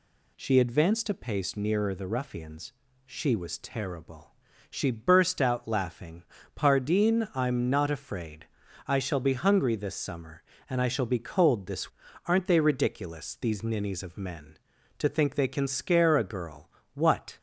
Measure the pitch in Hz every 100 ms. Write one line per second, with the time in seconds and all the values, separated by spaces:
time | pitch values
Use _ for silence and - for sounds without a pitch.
0 | _ _ _ - - 131 123 127 170 220
1 | - 190 - 101 92 104 104 107 104 92
2 | 95 113 143 87 80 78 - _ _ _
3 | _ - 147 107 85 - - 120 98 85
4 | 80 78 - _ _ _ _ - 139 110
5 | 139 185 175 - 127 120 - 107 87 -
6 | 85 82 _ - - - 143 135 131 190
7 | 220 226 220 135 127 123 123 139 143 147
8 | - 95 82 78 - _ _ - - 139
9 | - 139 127 127 190 202 131 107 101 -
10 | - 85 80 82 _ - _ 127 127 -
11 | 120 120 - - 170 113 95 92 - _
12 | - - - 185 180 170 151 131 117 -
13 | 90 82 - - 117 104 110 110 101 92
14 | 90 104 92 85 - - _ _ _ _
15 | 143 - 143 - 131 143 135 - - 170
16 | 165 151 101 101 82 71 - _ _ 135
17 | 160 110 - -